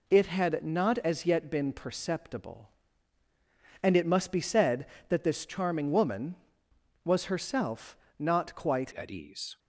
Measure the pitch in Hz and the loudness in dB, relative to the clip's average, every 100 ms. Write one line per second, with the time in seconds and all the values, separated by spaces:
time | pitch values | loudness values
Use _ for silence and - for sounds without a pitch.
0 | _ 196 196 185 180 156 156 160 196 240 | _ 4 4 0 0 0 -2 0 0 2
1 | 165 160 170 165 151 147 139 135 127 - | 0 0 2 2 0 -2 -2 -4 -10 -8
2 | - 160 - - 87 90 107 _ _ _ | -4 -4 -6 -12 -12 -16 -20 _ _ _
3 | _ _ _ _ _ _ - - 196 180 | _ _ _ _ _ _ -20 0 4 4
4 | 165 180 - 180 - 196 156 123 139 - | 4 2 2 -4 2 2 4 0 -6 -16
5 | - 170 165 147 - - 180 165 143 175 | -2 0 0 -2 -8 -4 -2 -2 2 2
6 | 170 101 147 180 _ _ _ _ _ _ | 2 -2 -8 -10 _ _ _ _ _ _
7 | 165 180 - 185 - 269 139 113 - - | 0 0 2 -4 -2 -2 -2 -6 -12 -20
8 | _ _ 151 170 165 - 165 131 131 - | _ _ 0 0 0 -4 -2 0 -2 -8
9 | 80 92 71 - - - | -10 -12 -12 -14 -14 -14